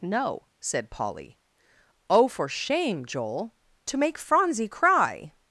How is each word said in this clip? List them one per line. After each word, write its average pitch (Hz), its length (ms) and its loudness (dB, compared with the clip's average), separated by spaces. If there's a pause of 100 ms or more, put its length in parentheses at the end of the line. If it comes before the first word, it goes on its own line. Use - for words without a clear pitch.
"No," 220 460 -4 (120)
said - 300 -4
Polly. 87 500 -8 (680)
"Oh, 226 180 6
for 156 200 -4
shame, 226 580 -2
Joel, 127 480 -6 (320)
to - 120 -4
make 277 200 0
Phronsie 302 500 2
cry!" 202 680 2 (160)